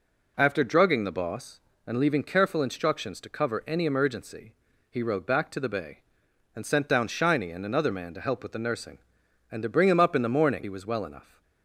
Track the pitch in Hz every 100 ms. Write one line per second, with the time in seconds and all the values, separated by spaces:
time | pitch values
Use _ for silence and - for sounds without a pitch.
0 | _ _ _ - 139 151 120 160 190 131
1 | 98 90 85 107 - - _ _ - 117
2 | 147 143 - 190 196 160 127 - 156 147
3 | 104 87 - - 147 110 - 165 160 135
4 | 139 113 - 80 - _ _ _ _ 123
5 | 117 98 82 135 160 156 127 101 78 69
6 | _ _ _ _ _ - - 147 143 131
7 | - - 170 151 90 87 101 131 147 95
8 | 87 85 131 123 - 113 117 113 - -
9 | _ _ _ _ _ 117 110 151 190 170
10 | 170 143 117 131 156 98 101 95 95 113
11 | 85 71 - _ _ _